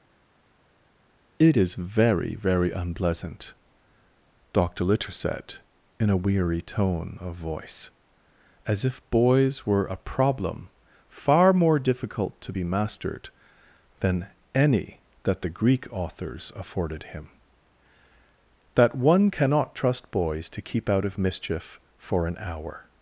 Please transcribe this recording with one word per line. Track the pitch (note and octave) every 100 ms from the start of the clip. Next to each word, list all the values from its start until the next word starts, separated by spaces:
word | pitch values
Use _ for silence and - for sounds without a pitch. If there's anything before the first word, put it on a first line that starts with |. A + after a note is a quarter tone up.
| _ _ _ _ _ _ _ _ _ _ _ _ _ _
"It | D#3+ B2
is | F#2 -
very | F2+ A2 A#2 F#2 E2+
very | E2+ F#2+ F2+ F2+
unpleasant," | F2+ F2 E2 F2+ E2+ F2 - - - _ _ _ _ _ _ _ _ _
Doctor | G2+ F2 -
Litter | F2+ G#2+ -
said, | - D#2+ D2+ - - _ _ _ _
in | A2
a | F#2+
weary | G2 G2 F2 E2+
tone | - - G2 E2+ F2+ -
of | F#2 F2
voice | E2 D#2 - - - _ _ _ _ _ _ _ -
as | G2+
if | B2+ - _
boys | A#2 B2 C3 C3+ C3
were | G#2+ G2+ F#2+
a | F#2
problem | - - C3+ B2+ F2 E2 F2+ _ _ _ _
far | - - D#3 F#3
more | F#3 E3 D3+
difficult | C3 A#2+ A2 - G2 -
to | -
be | F#2+
mastered | F2 F#2+ G#2+ - - - - _ _ _ _ _ _ _
than | F#2+ F2+ F#2+ _ _
any | C3+ D3 A2 - - _ _
that | - F#2
the | F2+
Greek | E2+ A2+ C3 -
authors | G#2 E2+ - E2+ B1+ - -
afforded | F#2 - E2 D#2
him | - D#2+ D2+ _ _ _ _ _ _ _ _ _ _ _ _ _ _ -
"that | A#2+ C3
one | C3 F#3 G3+
cannot | - C3+ D3 B2+
trust | - B2+ B2 -
boys | G2+ E2 D#2 -
to | -
keep | - A2+ A2
out | G2
of | G2 G2
mischief | F#2 - - D#2+ - - _ _
for | - F#2 E2+
an | E2+
hour. | F#2 D#2+ D#2 D2 - _